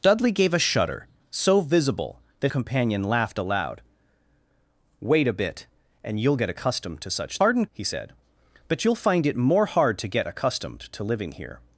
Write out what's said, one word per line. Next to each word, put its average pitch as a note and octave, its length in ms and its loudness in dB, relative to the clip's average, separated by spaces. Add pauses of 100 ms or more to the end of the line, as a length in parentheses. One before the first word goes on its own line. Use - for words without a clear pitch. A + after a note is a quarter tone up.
Dudley A3 300 4
gave F#3 240 2
a E3+ 40 2
shudder, - 480 0 (220)
so G3 320 4
visible, C3+ 600 0 (180)
that C3+ 120 0
companion A2+ 540 0
laughed A2+ 340 0
aloud. F#2 440 -4 (1200)
"Wait C#3 280 2
a A2 60 0
bit, F#2 340 -4 (360)
and G#2+ 160 -4
you'll C3+ 160 2
get A2+ 140 -2
accustomed F2 520 -6
to F#2+ 100 -10
such - 260 -8
hardened," A3+ 340 2
he - 140 -12
said; - 280 -8 (560)
"but - 160 -2
you'll A3+ 200 2
find F3 220 4
it B2+ 100 0
more E3 300 4
hard B2+ 320 2
to G2+ 100 -8
get F#2 180 -2
accustomed E2+ 540 -4
to - 220 -12
living G#2 300 -4
here. - 280 -14 (160)